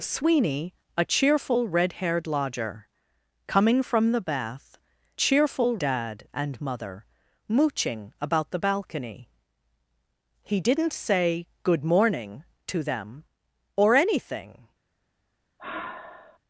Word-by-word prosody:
Sweeney, 180 - +1 0.2
a 170 - +3
cheerful, 270 - +3
red 175 -1 +1
haired 170 -2 -2
lodger, 125 -8 -4 0.6
coming 225 +6 +4
from 230 -3 +2
the 240 0 +1
bath, 135 -6 -6 0.4
cheerful 270 -4 +3
Dad 120 - -3
and 145 -2 -5
Mother 115 -7 -7 0.4
mooching 215 - 0
about 155 +1 -1
the 180 - -3
balcony. 155 - -4 1.2
He 200 -2 -1
didn't 310 - +2
say 175 -4 0 0.2
"Good 170 -5 +2
morning" 160 - +2 0.2
to 170 -4 -2
them, 130 - -6 0.5
or 210 +4 +6
anything. 340 +11 0
170 Hz, 100 wpm, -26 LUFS, -, 1.2 s, or